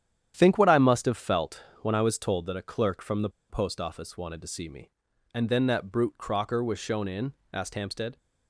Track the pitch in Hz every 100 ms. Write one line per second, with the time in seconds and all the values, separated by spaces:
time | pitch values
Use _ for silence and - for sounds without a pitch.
0 | _ _ _ - 180 196 196 151 131 123
1 | 131 117 - 90 78 - - - 110 107
2 | 110 - - 92 85 92 - - 107 92
3 | - 104 104 _ _ - 101 - 85 -
4 | 80 - 85 82 82 - 82 67 - _
5 | _ _ _ 120 113 123 131 117 98 117
6 | 120 _ - 101 107 120 117 101 - 107
7 | 98 92 135 - _ 98 95 104 98 -
8 | 113 143 _ _